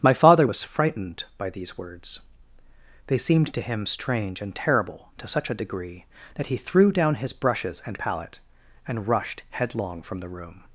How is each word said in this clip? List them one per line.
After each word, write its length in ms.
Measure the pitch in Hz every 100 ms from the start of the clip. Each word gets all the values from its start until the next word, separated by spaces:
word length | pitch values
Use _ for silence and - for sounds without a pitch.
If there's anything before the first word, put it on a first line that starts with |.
"My 100 | 135
father 320 | 131 156 165
was 180 | 135 -
frightened 600 | - - 156 110 92 85 - -
by 120 | 98
these 260 | 95 90 -
words: 440 | 90 87 - - - - - - - - - - -
they 100 | 131
seemed 340 | - 165 147
to 60 | -
him 240 | 117 110
strange 560 | 101 - - 120 98 90
and 140 | 101
terrible 540 | - - 127 87 - - -
to 80 | -
such 240 | 151 -
a 40 |
degree, 500 | 113 104 95 90 90 _ - - -
that 100 | -
he 100 | 127
threw 360 | - 180 202
down 240 | 180 156 120
his 160 | 127
brushes 500 | - 131 113 92 -
and 160 | - 98
palette 420 | - 85 82 - _ _ - - -
and 220 | 113 101
rushed 360 | 110 - - -
headlong 500 | - 123 117 95 87
from 180 | - 92
the 80 | 90
room. 360 | 90 85 85 -